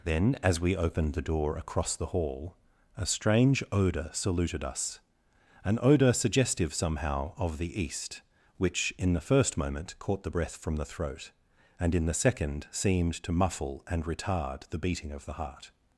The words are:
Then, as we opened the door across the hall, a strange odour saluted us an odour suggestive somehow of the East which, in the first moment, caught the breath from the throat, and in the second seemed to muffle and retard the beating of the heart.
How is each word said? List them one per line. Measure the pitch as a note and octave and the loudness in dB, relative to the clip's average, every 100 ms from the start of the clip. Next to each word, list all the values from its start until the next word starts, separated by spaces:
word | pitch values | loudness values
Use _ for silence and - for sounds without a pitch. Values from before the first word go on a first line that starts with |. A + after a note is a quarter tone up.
Then, | E2+ D#2+ G#2 C#3 | 0 2 2 2
as | - E2+ | 2 2
we | F2 | 2
opened | F2+ E2 - D#2 | 2 0 0 0
the | D2 | -2
door | D#2 D#2 D2+ E2 | -2 -2 0 -4
across | - F#2+ E2 | -4 -2 -2
the | - E2+ | -4 -2
hall, | F#2 D#2 C2+ E2 - _ _ _ - | -2 -2 -6 -12 -14 _ _ _ -6
a | |
strange | G2+ - A2 A2 C3 C3 - | -4 0 4 6 6 4 0
odour | G2+ F#2+ D#2 D#2 | 2 2 2 -6
saluted | - G2+ F2 E2+ D2+ | -4 0 2 2 0
us | C#2 - - - _ _ _ _ _ - | -6 -6 -8 -8 _ _ _ _ _ -6
an | - A2+ | -2 2
odour | B2 D3 C3 | 6 8 6
suggestive | A2+ A#2 B2+ B2 - D#2+ | 6 2 2 2 0 -2
somehow | - F2 D2+ D#2 C#2 C#2 - | 0 -2 0 -2 -2 -4 -2
of | E2+ D2+ | -4 -2
the | E2+ G#2+ | -4 -2
East | D2+ - - - _ _ _ - | -4 -6 -10 -14 _ _ _ 0
which, | F2+ - - - | 0 0 -4 0
in | F#2 | 2
the | E2+ | 2
first | - C3+ - - | 4 4 4 0
moment, | C#2+ C#2+ E2 - | -4 -4 -8 -8
caught | - G2 | -4 -4
the | D#2+ | -2
breath | F2 D#2 - | -2 -4 -6
from | - | -4
the | D2+ | -2
throat, | D2 - D2+ C2 - _ _ _ _ _ | -4 -4 -6 -6 -16 _ _ _ _ _
and | E2+ | 0
in | F2 E2 | 2 2
the | |
second | D#2+ C3 - D2+ D2 - | 2 0 0 -4 -4 -8
seemed | - G#2 F#2 E2+ | -2 2 2 2
to | D#2 - | -2 -2
muffle | E2+ F#2 - C#2 C2+ - | 0 0 -2 -8 -8 -4
and | E2+ | -4
retard | D#2+ D#2 - F#2 C#2 C2+ - | -2 -4 -2 -4 -4 -8 -10
the | E2 | -4
beating | F2+ E2+ D2+ | -2 -2 -6
of | D2 | -10
the | - | -10
heart. | E2 C#2+ - - _ _ | -8 -10 -10 -20 _ _